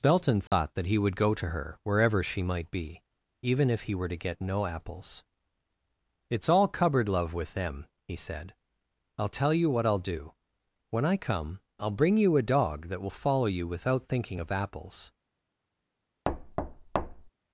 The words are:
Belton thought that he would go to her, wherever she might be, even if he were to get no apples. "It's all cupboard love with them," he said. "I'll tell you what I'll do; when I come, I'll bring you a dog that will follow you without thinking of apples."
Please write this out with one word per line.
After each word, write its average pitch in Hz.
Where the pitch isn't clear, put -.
Belton 139
thought 85
that 85
he 104
would 101
go 107
to 85
her, 76
wherever 104
she -
might 90
be, 82
even 127
if 117
he 104
were 90
to 87
get 85
no 98
apples. 82
"It's 117
all 190
cupboard 139
love 87
with 82
them," 76
he 85
said. 80
"I'll 107
tell 147
you 170
what 117
I'll 104
do; 78
when 113
I 190
come, 85
I'll 107
bring 156
you 196
a 123
dog 85
that 92
will 95
follow 135
you 87
without 123
thinking 110
of 85
apples." 95